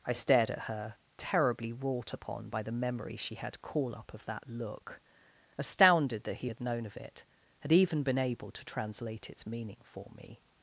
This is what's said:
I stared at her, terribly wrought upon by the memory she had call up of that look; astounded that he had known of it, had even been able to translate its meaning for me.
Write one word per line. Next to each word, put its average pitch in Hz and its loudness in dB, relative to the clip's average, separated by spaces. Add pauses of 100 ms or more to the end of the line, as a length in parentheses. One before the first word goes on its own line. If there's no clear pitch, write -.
I 127 0
stared 120 6
at - -6
her, 107 -6 (200)
terribly 120 2
wrought 127 -4
upon 110 -8
by 110 -2
the 117 -4
memory 120 -2
she - -6
had - -8
call 131 -2
up 110 -12
of 110 -16
that 113 -8
look; 117 -8 (600)
astounded 147 6
that 95 -4
he 127 -4
had 120 -4
known 120 -2
of 104 -8
it, - -12 (340)
had 143 2
even 175 6
been 131 2
able 123 -2
to - -10
translate 113 -4
its - -8
meaning 113 -6
for - -12
me. - -16 (240)